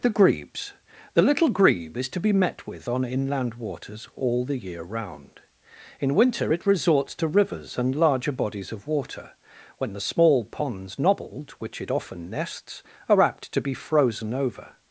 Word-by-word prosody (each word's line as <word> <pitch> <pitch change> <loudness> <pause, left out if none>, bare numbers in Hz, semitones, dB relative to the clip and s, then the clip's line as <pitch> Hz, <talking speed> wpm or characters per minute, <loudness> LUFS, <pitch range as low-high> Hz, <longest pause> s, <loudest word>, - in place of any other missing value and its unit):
The 245 - +3
Grebes 200 -4 +2 0.4
The - - +6
Little 290 0 +4
Grebe 90 - +3
is 125 +1 -3
to 180 - -4
be 210 +4 +2
met 190 -2 +1
with - - -9
on 125 +2 0
inland 130 -1 -2
waters 110 -1 -9
all 125 -1 0
the 140 -1 -2
year 90 -7 -9
round. 90 -7 -9 0.6
In 140 0 0
winter 235 -6 +4
it 170 +5 -1
resorts 165 -8 +3
to 165 - -1
rivers 195 -5 0
and 130 +2 0
larger 145 -3 +3
bodies 105 -6 -4
of 110 +1 -9
water, 150 -2 -4 0.5
when - - -3
the 100 0 -4
small 155 -8 +5
ponds 105 -4 -6
nobbled 150 -5 -1
which - - -8
it - - -8
often 85 0 -4
nests - - -7 0.3
are - - +7
apt - - 0
to - - 0
be 140 - -3
frozen 125 -6 0
over. 130 -3 -4
130 Hz, 175 wpm, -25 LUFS, 115-160 Hz, 0.6 s, are